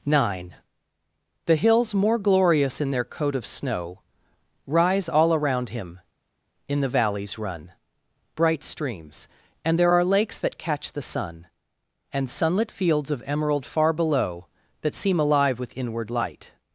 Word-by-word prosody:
Nine, 100 -12 +1 0.9
The 165 - +5
hills 225 +5 +3
more 210 +3 +3
glorious 180 - +3
in 145 - 0
their 125 -3 -1
coat 145 +1 -3
of 130 - -3
snow 90 -10 -5 0.6
Rise 175 +5 +2
all 165 +1 +4
around 130 -6 0
him, 95 -7 -8 0.7
in 145 0 0
the 135 - 0
valleys 100 -2 -1
run 90 -4 -7 0.6
Bright 160 -1 +2
streams, 90 - -8 0.4
and 165 +2 +2
there 175 0 +5
are 175 0 +5
lakes 200 +3 +2
that - - -3
catch 150 -3 -3
the 145 - -6
sun, 85 -8 -6 0.7
And 135 -2 -1
sunlit 185 - 0
fields 155 -6 0
of 140 -5 -3
emerald 145 -1 -1
far 155 0 +2
below 140 - -1 0.4
That 150 - -1
seem 190 -4 0
alive 140 -4 +3
with 125 -1 -8
inward 115 -3 -5
light. 120 -1 -4
145 Hz, 145 wpm, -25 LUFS, 120-165 Hz, 0.9 s, The